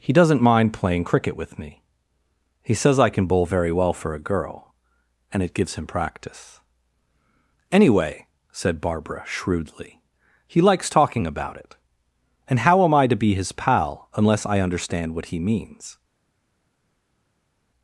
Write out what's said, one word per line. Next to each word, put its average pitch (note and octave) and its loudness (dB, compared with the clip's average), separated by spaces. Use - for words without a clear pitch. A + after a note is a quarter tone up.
"He - -2
doesn't D#3 4
mind A2+ 4
playing F2 -2
cricket - -2
with E2 -12
me; D2+ -18
he A#2+ -2
says C3+ 2
I A2+ 4
can G2+ -2
bowl F2+ 2
very F2 -2
well F2 0
for D#2+ -8
a D2+ -14
girl, - -8
and G2 -2
it F2 -6
gives F#2+ -4
him D#2 -10
practice. - -10
Anyway," A2 4
said D#2+ -4
Barbara D#2+ -8
shrewdly, - -6
"he - 0
likes F#3 2
talking B2+ 2
about D2 -8
it, - -20
and B2 0
how F3+ 4
am D#3 4
I C#3 4
to A#2+ 2
be G#2+ 2
his F#2 -6
pal E2 -2
unless G#2+ 2
I G#2 0
understand F2 -4
what E2 -10
he E2 -6
means?" - -6